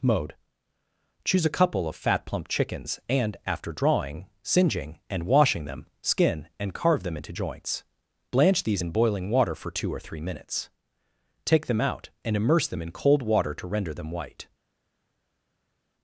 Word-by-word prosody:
Mode. - - +1 0.9
Choose 185 -3 +3
a 160 - 0
couple 180 - +3
of 80 - -5
fat - - 0
plump - - -5
chickens, - - -2
and, 120 -5 +1
after - - -3
drawing, 75 +6 0 0.2
singeing, 95 - +2
and 90 -3 -3
washing 135 - +5
them, 70 0 -9 0.2
skin, 75 -1 +2
and 100 -2 -4
carve 165 -4 +2
them 85 -4 -4
into 75 - -9
joints; - - -4 0.5
blanch 160 +9 +5
these 100 -5 0
in 85 -1 -3
boiling 105 -2 +1
water 130 +1 +3
for - - -8
two - - -2
or - - -6
three 80 - -10
minutes; 90 +3 -5 0.8
take 160 -1 +4
them 120 -3 +1
out, - - -1 0.2
and 110 -2 0
immerse 140 +9 +4
them 90 - -6
in 85 0 -7
cold 140 +7 +4
water 110 -9 +1
to 90 - -9
render 100 -5 -2
them 80 +1 -8
white. 85 - -8
105 Hz, 165 wpm, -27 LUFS, 85-135 Hz, 0.9 s, washing